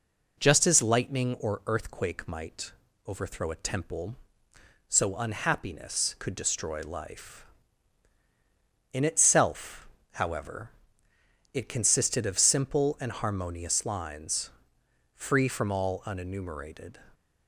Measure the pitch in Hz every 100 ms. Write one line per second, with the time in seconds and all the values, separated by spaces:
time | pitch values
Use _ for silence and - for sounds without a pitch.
0 | _ _ _ _ 143 147 180 156 110 117
1 | - 135 123 123 113 101 - 110 - -
2 | 92 - - 80 80 - - - _ _
3 | - 95 95 - 85 80 - 101 - 82
4 | 90 127 - _ _ - - _ _ -
5 | 104 95 113 104 170 151 98 80 - -
6 | - - - 90 - - 80 78 78 82
7 | 78 - - - - _ _ _ _ _
8 | _ _ _ _ _ _ _ _ _ 127
9 | 147 - - 160 101 - - - - -
10 | _ - 90 78 71 - 117 - _ _
11 | _ _ _ _ _ 135 113 123 104 -
12 | - - 107 92 - 143 135 147 143 -
13 | 127 - 107 101 87 87 85 - 123 98
14 | 80 76 78 - - - _ _ _ _
15 | _ _ - 139 131 - 107 95 95 92
16 | - 95 90 98 90 76 76 - 87 -
17 | - _ _ _